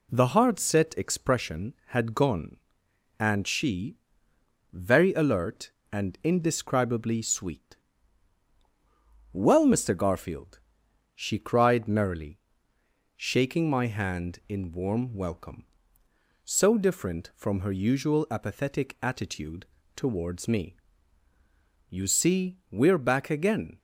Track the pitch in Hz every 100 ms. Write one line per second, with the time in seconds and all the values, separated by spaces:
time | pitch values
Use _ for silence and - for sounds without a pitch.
0 | _ 120 127 202 254 202 - 160 160 -
1 | - - - 123 - 80 107 - _ 123
2 | 117 110 143 92 73 - _ _ _ _
3 | _ _ 107 101 95 - 151 90 113 -
4 | _ _ _ _ _ _ _ 92 90 131
5 | 185 160 151 98 90 - - _ _ 104
6 | 98 - 156 180 160 - - 131 123 120
7 | 113 113 113 - 90 73 _ _ _ _
8 | _ _ _ _ _ _ _ _ _ _
9 | _ - - 92 120 294 294 196 - 92
10 | 98 92 - 76 - - _ _ _ _
11 | _ - - 104 - 120 120 123 107 107
12 | 98 85 76 87 _ _ _ _ _ _
13 | _ _ - 120 131 170 165 131 123 104
14 | 95 90 87 - - 101 92 85 95 110
15 | 127 101 90 - - - - _ _ _
16 | _ _ _ _ - - 185 226 190 -
17 | 95 82 - _ 113 101 101 95 104 135
18 | 151 151 156 110 107 - 139 - 131 -
19 | 120 - 107 - 78 85 - _ _ -
20 | 139 95 85 90 - 113 82 - _ _
21 | _ _ _ _ _ _ _ _ _ 90
22 | 95 - 165 185 185 180 _ 95 151 185
23 | 123 135 - 151 190 202 82 -